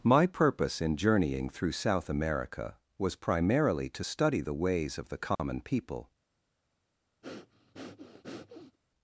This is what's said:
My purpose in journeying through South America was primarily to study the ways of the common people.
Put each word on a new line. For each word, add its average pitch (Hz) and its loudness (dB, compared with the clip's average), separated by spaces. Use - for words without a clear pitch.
My 135 8
purpose 143 2
in 80 2
journeying 73 2
through 82 -2
South 95 0
America 73 -4
was 92 0
primarily 92 2
to - -10
study 139 0
the 71 -4
ways 82 -2
of 67 -10
the 71 -8
common 69 -4
people. 67 -6